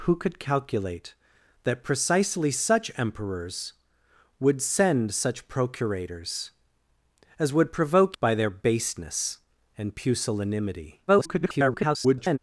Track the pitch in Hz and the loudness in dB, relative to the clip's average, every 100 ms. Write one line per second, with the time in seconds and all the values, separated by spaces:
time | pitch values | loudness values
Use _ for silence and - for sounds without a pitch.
0 | - 170 180 - - 139 131 113 95 87 | 0 0 -2 -6 -2 -2 0 -4 -4 -8
1 | - _ _ _ _ _ - 120 - 135 | -14 _ _ _ _ _ -4 -4 -2 -2
2 | - 180 202 185 151 135 - 226 226 - | 2 2 2 0 -2 -2 0 0 0 -4
3 | 117 101 101 92 87 - - _ _ _ | -4 -4 -8 -6 -8 -10 -12 _ _ _
4 | _ _ _ _ 135 139 - - 190 135 | _ _ _ _ 2 2 0 2 4 4
5 | 110 - 131 - _ 135 127 - 113 95 | 0 -2 -4 -4 _ -2 -2 -2 -4 -4
6 | 90 85 87 - - _ _ _ _ _ | -6 -10 -10 -10 -12 _ _ _ _ _
7 | _ _ _ - 151 147 160 - 151 185 | _ _ _ -4 0 2 2 0 4 4
8 | 190 - 117 110 110 95 120 117 - - | 4 2 2 2 0 0 0 2 -2 -8
9 | 78 - - - _ _ _ - 104 - | -8 -6 -6 -8 _ _ _ -8 -8 -4
10 | 131 120 - 104 101 107 104 85 78 _ | -2 0 -2 -2 -2 -2 -4 -6 -14 _
11 | - 202 - 180 - - 139 117 151 147 | 4 4 4 -2 0 2 2 2 0 2
12 | 131 131 185 143 | 2 4 2 0